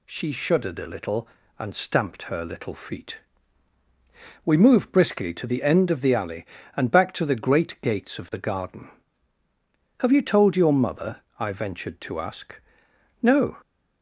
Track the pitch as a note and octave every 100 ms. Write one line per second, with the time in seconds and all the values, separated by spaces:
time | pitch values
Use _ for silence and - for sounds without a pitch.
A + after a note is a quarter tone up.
0 | _ - D#3+ C3+ - E3 F#2+ F2 D#2 E2+
1 | - G#2+ - _ _ _ G#2+ - - C#3
2 | G2+ - - F2 E2 F2+ - - - F#2+
3 | - - _ _ _ _ _ _ _ _
4 | _ _ - - - D#3 A#3+ A#3+ - F#3
5 | E3+ - F2 - A#2 B2+ C#3+ F3 F#3 D3
6 | C3 A#2 F2 E2 - - - - B2 F3
7 | F#3 - D#3 B2 A#2+ D3 E3 - C3 G#2
8 | - - F#2 F#2+ A2 F#2+ F2+ G#2+ - _
9 | _ _ _ _ _ _ _ _ _ _
10 | B3 C#4+ G#3+ G#3 G#3 F#3 E3 C#3+ A2+ -
11 | G#2 A2 _ _ G#2+ G2 G#2+ F2+ G#2 -
12 | - D#2+ E2+ - - - _ _ _ _
13 | _ _ A#3 C#4 - - _ _ _ _